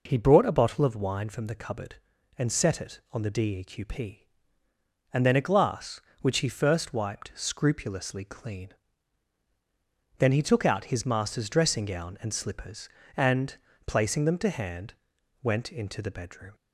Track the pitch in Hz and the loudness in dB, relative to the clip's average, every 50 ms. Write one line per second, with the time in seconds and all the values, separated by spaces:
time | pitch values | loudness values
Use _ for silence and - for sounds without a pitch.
0 | _ - 143 120 - 135 143 175 247 240 160 139 120 113 - - 147 135 110 107 | _ -2 -4 2 6 8 8 8 8 6 4 4 4 4 4 0 0 0 0 -2
1 | 98 95 95 98 104 110 - - 110 110 110 - - - - - 92 - - - | -4 -2 -2 -4 -6 -6 -8 -8 -8 -8 -8 -10 -8 -10 -10 -10 -10 -14 -16 -20
2 | _ _ _ _ _ _ _ - 123 117 - - - 165 - - - - - - | _ _ _ _ _ _ _ -4 -2 -2 0 2 2 2 2 0 -8 -14 -14 -20
3 | _ _ - 117 107 107 98 120 110 107 98 92 92 - - - 101 - - - | _ _ -6 -4 -4 -2 0 0 0 0 -2 -6 -8 -12 -10 -12 -8 -8 -6 -8
4 | 123 98 - _ _ _ _ _ _ _ _ _ _ _ _ _ _ _ _ _ | -8 -10 -10 _ _ _ _ _ _ _ _ _ _ _ _ _ _ _ _ _
5 | _ _ - 127 127 127 127 139 135 - 190 208 165 101 - - - - - - | _ _ 0 4 4 6 4 4 2 4 4 4 4 4 0 -6 -12 -14 -16 -16
6 | _ _ _ _ - 135 - - - 120 - - 147 143 160 165 - - - 117 | _ _ _ _ 0 0 0 2 -2 -2 -2 2 2 4 4 2 0 -4 -4 -4
7 | 104 101 104 _ - - - - - - - - - 143 151 - - - 98 92 | -4 -4 -6 _ -16 -20 -14 -8 -8 -8 -4 0 0 0 0 0 -4 -8 -8 -6
8 | - - - 98 98 _ - - - 117 101 92 92 98 - _ _ _ _ _ | -8 -8 -10 -10 -12 _ -16 -14 -12 -12 -10 -10 -12 -16 -18 _ _ _ _ _
9 | _ _ _ _ _ _ _ _ _ _ _ _ _ _ _ _ _ _ _ _ | _ _ _ _ _ _ _ _ _ _ _ _ _ _ _ _ _ _ _ _
10 | _ _ _ _ 135 131 135 147 147 - 240 233 - 160 104 98 - - 135 113 | _ _ _ _ 4 4 4 4 4 4 2 4 4 2 2 2 -2 -4 -4 -4
11 | 107 127 120 110 107 104 - 127 110 104 - 160 165 156 - 117 107 101 92 87 | -2 0 0 0 0 -2 -4 -6 -8 0 2 2 2 2 0 -2 -4 -6 -6 -8
12 | 85 87 90 - - 113 - - - 104 - - - 95 104 - - - _ _ | -8 -10 -12 -8 -8 -6 -6 -6 -8 -8 -10 -10 -12 -14 -14 -16 -18 -20 _ _
13 | - - - - 139 127 127 131 135 139 - _ _ _ _ _ _ - - 117 | -20 -12 -4 0 2 2 2 2 -2 -4 -8 _ _ _ _ _ _ -2 0 0
14 | 110 107 - 147 147 156 175 170 - 208 156 - 104 90 85 87 95 - - _ | 0 2 0 0 2 2 0 0 -2 -2 -2 -2 -6 -6 -8 -10 -12 -14 -16 _
15 | _ _ _ _ _ _ _ _ - 120 104 110 - - 95 120 107 98 - - | _ _ _ _ _ _ _ _ -2 -2 -2 -2 -4 -6 -8 -8 -8 -6 -8 -8
16 | 101 104 - 95 90 87 - - - 98 101 _ _ _ | -8 -8 -8 -8 -14 -14 -16 -18 -20 -20 -20 _ _ _